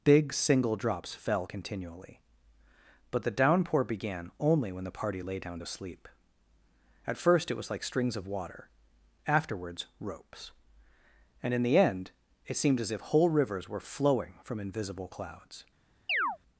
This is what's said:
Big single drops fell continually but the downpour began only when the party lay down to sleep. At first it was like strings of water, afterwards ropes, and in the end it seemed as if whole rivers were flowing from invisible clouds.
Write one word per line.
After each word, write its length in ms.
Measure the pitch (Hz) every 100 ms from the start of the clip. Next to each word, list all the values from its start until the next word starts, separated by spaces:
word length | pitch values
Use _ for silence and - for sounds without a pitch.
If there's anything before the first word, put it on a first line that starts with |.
Big 300 | - 147 143
single 420 | - - 131 120
drops 380 | 107 117 90 -
fell 320 | - - 101
continually 760 | 90 101 85 101 87 85 95 - _ _ _ _ _ _ - _ _
but 120 | 120
the 80 | 120
downpour 540 | 107 135 180 170 151
began 460 | 113 104 107 90 85 _
only 320 | 147 160 107
when 140 | 92
the 60 | 92
party 320 | - 107 92
lay 180 | 90 95
down 220 | 90 85
to 60 |
sleep. 440 | 87 - 95 - - _ _ _ _ _ _ _ _ _
At 140 | - 120
first 320 | 175 175 -
it 60 | 117
was 120 | -
like 140 | 101
strings 340 | - 131 123 107
of 100 | 95
water, 440 | 98 87 - - _ _ _ _ _ -
afterwards 580 | 151 156 98 87 87 - _
ropes, 540 | 104 - - - - - _ - - _ _ _ _ _
and 100 | 127
in 80 | 123
the 160 | 120 156
end 360 | 160 92 92 _ _ _ -
it 100 | 131
seemed 240 | 147 127
as 100 | 104
if 100 | 107
whole 280 | - 151 175
rivers 400 | 156 120 95 95
were 100 | 104
flowing 600 | - - 143 127 87 -
from 160 | - 113
invisible 480 | 101 101 98 95 92
clouds. 580 | - 90 - - - - _ _ _ - 1077 1077 719 _